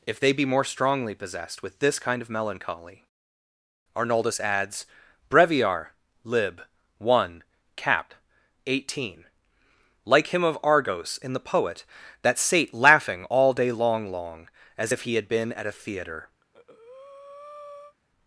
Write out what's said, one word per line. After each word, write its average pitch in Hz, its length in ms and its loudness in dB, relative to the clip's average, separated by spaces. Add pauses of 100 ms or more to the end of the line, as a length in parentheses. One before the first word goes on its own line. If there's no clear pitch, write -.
If 110 120 -6
they 139 120 4
be 139 140 0
more 131 180 2
strongly 131 500 -2
possessed 87 500 -10
with - 160 -12
this 143 200 2
kind 123 240 -2
of 117 80 -14
melancholy, 95 760 -8 (880)
Arnoldus 117 460 0
adds, 101 460 -4 (440)
Breviar. 127 580 4 (360)
lib. 107 380 -2 (340)
One. 98 460 0 (340)
cap. - 380 0 (520)
Eighteen. 131 580 -6 (840)
Like 143 220 4
him 180 140 0
of 160 200 0
Argos 113 600 0
in 131 120 -8
the 127 60 -4
Poet, 104 440 -2 (380)
that 123 160 2
sate - 340 0
laughing 117 540 6
all 135 280 4
day 123 200 0
long 113 380 0
long, 85 380 -10 (280)
as 113 160 -2
if 123 120 -2
he 120 120 -4
had 107 140 -2
been 113 260 -2
at 107 120 -10
a 104 60 -6
theatre. 85 560 -12 (2000)